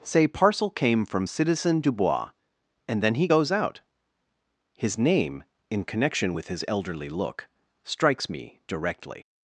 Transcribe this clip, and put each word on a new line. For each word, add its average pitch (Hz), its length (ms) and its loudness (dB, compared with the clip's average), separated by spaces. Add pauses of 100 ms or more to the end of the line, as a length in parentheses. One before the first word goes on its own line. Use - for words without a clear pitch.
Say 160 240 4
parcel 202 440 2
came 117 340 2
from 95 220 -2
Citizen 165 560 0
Dubois;' 90 480 0 (580)
and 107 160 0
then 110 120 2
he 170 120 0
goes 160 260 4
out. 196 300 -2 (960)
His 110 220 -2
name, 110 440 0 (280)
in 101 140 -2
connection 110 500 -2
with 82 160 -8
his 87 180 -6
elderly 90 400 -4
look, 87 400 -6 (380)
strikes - 440 0
me 65 380 -12
directly. 82 560 -6 (200)